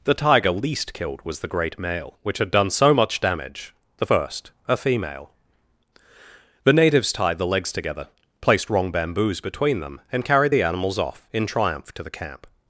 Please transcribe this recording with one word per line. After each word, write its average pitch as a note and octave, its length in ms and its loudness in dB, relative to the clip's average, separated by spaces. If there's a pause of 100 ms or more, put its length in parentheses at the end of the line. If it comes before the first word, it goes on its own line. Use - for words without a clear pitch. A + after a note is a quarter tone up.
The D3 120 0
tiger B2+ 360 4
least C3 420 -4
killed C#2+ 300 -8
was D#2+ 160 -6
the - 80 -6
great E2 300 -4
male F2 460 -6
which G2+ 160 -6
had G2+ 100 0
done G2+ 220 4
so C#3+ 220 6
much A#2 260 2
damage; D2+ 560 -4 (220)
the - 80 -4
first, - 500 -2 (160)
a B2+ 80 2
female. D#2 560 -4 (1300)
The C3+ 80 6
natives D3 400 4
tied E2+ 260 -2
the F2+ 80 0
legs F#2+ 260 -2
together, D2 360 -8 (320)
placed A2 300 2
wrong F#2 220 0
bamboos F2 480 -2
between C3+ 400 -2
them, C#2+ 200 -12 (120)
and B2+ 120 -4
carried C#3+ 280 2
the C3+ 120 2
animals F#2 360 0
off, D2 340 -4
in A2 140 -2
triumph, F#2 480 -2
to - 100 -12
the D#2 60 -12
camp. D2+ 360 -12 (240)